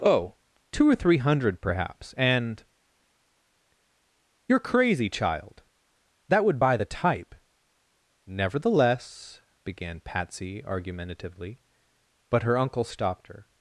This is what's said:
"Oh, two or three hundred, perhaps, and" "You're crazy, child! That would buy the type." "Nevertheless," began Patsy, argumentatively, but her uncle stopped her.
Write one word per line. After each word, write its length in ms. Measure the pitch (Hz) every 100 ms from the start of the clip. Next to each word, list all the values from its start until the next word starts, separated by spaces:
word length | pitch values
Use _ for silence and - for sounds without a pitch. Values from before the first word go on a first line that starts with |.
"Oh, 320 | 208 135 90 _ _ _ _
two 180 | - 302
or 60 |
three 220 | 269 175 165
hundred, 440 | 127 147 120 90
perhaps, 520 | 92 90 90 - -
and" 500 | - 127 127 117 110 _ _ _ _ _ _ _ _ _ _ _ _ _ _ _ _ _ _ -
"You're 120 | 254
crazy, 500 | - 240 254 160 104
child! 540 | - 95 78 - - _ _ _ _ _ _ _
That 160 | 196
would 160 | 208 135
buy 200 | 131
the 100 | 123
type." 500 | - - 185 101 - - _ _ _ _ _ _ _ _ -
"Nevertheless," 1120 | 95 95 143 226 190 123 127 - - - - _ _
began 360 | - 90 87 82
Patsy, 600 | - 92 87 - 92 101
argumentatively, 1000 | - 95 90 90 87 87 92 90 90 123 _ _ _ _ _ _ _
but 140 | 120
her 140 | 110 120
uncle 280 | 131 127
stopped 440 | 113 - 98 92 _
her. 180 | - - _